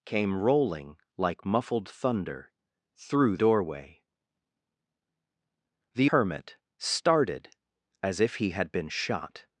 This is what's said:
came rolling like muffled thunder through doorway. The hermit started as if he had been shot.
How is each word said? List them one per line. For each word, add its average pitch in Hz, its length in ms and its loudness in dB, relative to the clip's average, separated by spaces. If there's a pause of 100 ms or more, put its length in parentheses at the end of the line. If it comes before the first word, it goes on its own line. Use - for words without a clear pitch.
came 101 360 0
rolling 95 560 0 (200)
like 90 280 -2
muffled 110 420 -2
thunder 85 640 -4 (440)
through 131 420 2
doorway. 82 680 0 (1900)
The 135 160 2
hermit 92 460 0 (220)
started 143 720 0 (540)
as 95 180 -2
if 113 160 2
he 101 140 0
had 90 200 -4
been 82 180 -4
shot. - 580 -8 (140)